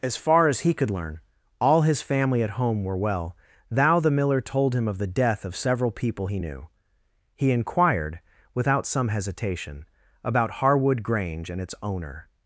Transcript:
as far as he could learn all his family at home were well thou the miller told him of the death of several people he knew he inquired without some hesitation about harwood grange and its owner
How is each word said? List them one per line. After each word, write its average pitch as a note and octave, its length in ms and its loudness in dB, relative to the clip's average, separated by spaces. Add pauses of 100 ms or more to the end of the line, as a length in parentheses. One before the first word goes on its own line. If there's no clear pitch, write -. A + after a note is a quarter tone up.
as C3 140 -4
far D#3+ 300 4
as C#3 140 0
he E3 120 2
could B2 160 0
learn D#2+ 300 -4 (400)
all D3+ 240 4
his D#3 180 2
family C3+ 400 0
at G#2+ 100 0
home A2+ 320 -2
were F#2+ 140 -2
well F#2 400 -2 (320)
thou D3 300 4
the D#3+ 100 4
miller C#3+ 320 2
told C3+ 320 0
him A#2+ 140 0
of G2+ 100 -2
the G2+ 100 -2
death A2 380 0
of F#2 100 -6
several B2 360 0
people G#2+ 360 -4
he G2+ 140 -4
knew D2+ 320 -6 (680)
he C3+ 160 0
inquired A2+ 680 0 (340)
without C3 320 0
some B2+ 240 -2
hesitation F#2 800 -6 (360)
about A#2 280 0
harwood C3+ 500 2
grange F2+ 480 -4
and F2+ 100 -6
its F#2 220 -8
owner E2 480 -6 (160)